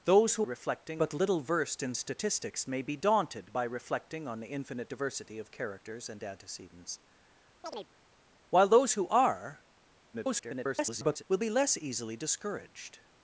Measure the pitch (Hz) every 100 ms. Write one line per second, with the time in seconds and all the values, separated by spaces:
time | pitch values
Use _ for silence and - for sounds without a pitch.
0 | - 196 226 220 208 123 - 123 - 160
1 | 156 147 196 175 127 165 135 - 127 120
2 | - 131 208 - 110 - - 131 135 147
3 | 196 220 170 110 92 120 123 120 - 135
4 | - 160 143 113 110 139 131 123 113 127
5 | 139 - - 110 104 - 117 98 - 113
6 | 123 104 104 98 - - 90 87 85 -
7 | _ _ _ _ _ _ 330 262 - _
8 | _ _ _ _ _ 175 196 226 269 208
9 | 180 233 247 95 110 147 _ _ _ _
10 | _ 117 233 240 233 - 123 - 302 220
11 | 147 147 - 190 226 226 277 - 151 117
12 | 113 113 156 - 208 185 - - - -
13 | - _